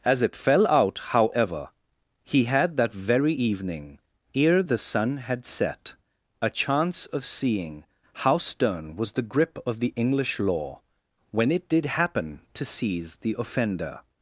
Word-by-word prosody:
As - - +3
it - - +1
fell - - +5
out, - - +2
however, - - +2 0.5
he 135 -4 +3
had 135 +6 +2
that 115 -2 +2
very 120 +10 +2
evening, 95 - -3 0.3
ere 165 +7 +5
the 125 -11 0
sun 115 +7 0
had 125 -1 -5
set, - - -3 0.4
a - - 0
chance 160 +6 0
of 140 -3 -5
seeing 90 - 0 0.4
how - - +4
stern 80 -1 -1
was 110 0 -4
the 125 -4 -3
grip 160 +7 +1
of 115 -2 -3
the 120 - -1
English 130 +2 0
law 100 -2 -2 0.5
when 115 +6 +2
it 180 +1 -1
did 160 -2 +2
happen 145 - -1
to - - -3
seize 85 -3 -1
the 110 -1 -3
offender. 110 -6 -3
120 Hz, 150 wpm, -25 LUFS, 100-145 Hz, 0.5 s, fell